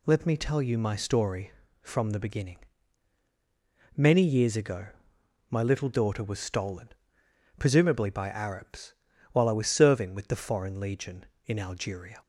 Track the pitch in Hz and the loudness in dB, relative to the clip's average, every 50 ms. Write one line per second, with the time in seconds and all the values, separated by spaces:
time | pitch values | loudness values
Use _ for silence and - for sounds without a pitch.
0 | _ 156 156 151 - 170 156 147 - - 151 151 135 123 120 113 110 107 104 101 | _ 2 2 2 2 -2 -2 0 -2 -2 -2 -2 0 0 0 0 0 -2 -2 -4
1 | - - - 117 107 98 92 92 98 - - _ _ _ _ _ _ - - 131 | -2 0 2 2 2 0 -4 -8 -10 -14 -18 _ _ _ _ _ _ -6 -4 -2
2 | 113 107 104 101 92 104 - 107 98 90 87 - - _ _ _ _ _ _ _ | -2 -2 -4 -4 -6 -6 -6 -8 -10 -10 -14 -18 -20 _ _ _ _ _ _ _
3 | _ _ _ _ _ _ _ _ _ _ _ _ _ _ _ _ _ _ - - | _ _ _ _ _ _ _ _ _ _ _ _ _ _ _ _ _ _ 0 4
4 | 143 147 165 185 185 165 135 127 120 117 104 110 98 - 92 90 92 92 - _ | 6 6 8 8 6 4 4 4 4 2 2 -2 -4 -4 -8 -8 -10 -14 -18 _
5 | _ _ _ _ _ _ _ _ _ _ 120 113 113 120 135 - 143 131 113 123 | _ _ _ _ _ _ _ _ _ _ -2 0 2 2 2 2 0 -2 0 0
6 | 110 104 101 - 104 98 101 - - - - 113 95 98 95 - - - - _ | 0 0 -2 -4 -6 -8 -8 -8 -8 -6 -6 -6 -6 -6 -10 -12 -16 -20 -20 _
7 | _ _ _ _ _ _ _ _ _ _ _ - - 139 123 160 175 175 139 117 | _ _ _ _ _ _ _ _ _ _ _ -2 0 4 6 6 6 4 2 0
8 | 107 101 - 104 98 98 - 107 104 104 95 92 - _ - - - - _ _ | -2 -2 -2 -6 -8 -6 -6 -6 -6 -6 -6 -10 -12 _ -20 -20 -20 -20 _ _
9 | _ _ _ _ _ _ _ 127 117 117 110 110 107 - - - 151 143 135 123 | _ _ _ _ _ _ _ 0 2 2 0 0 -2 -2 6 6 8 6 6 2
10 | 101 90 95 98 98 _ 117 - - - 117 98 92 95 95 98 101 101 98 95 | 0 -6 -8 -10 -4 _ -6 -6 -4 -6 -4 -4 -4 -6 -6 -6 -6 -6 -6 -8
11 | - 101 90 92 - - _ _ _ - 113 107 95 92 92 92 - - 95 90 | -10 -14 -14 -16 -18 -20 _ _ _ -6 -6 -4 -4 -8 -8 -8 -8 -8 -8 -10
12 | 87 92 113 - _ | -12 -18 -20 -20 _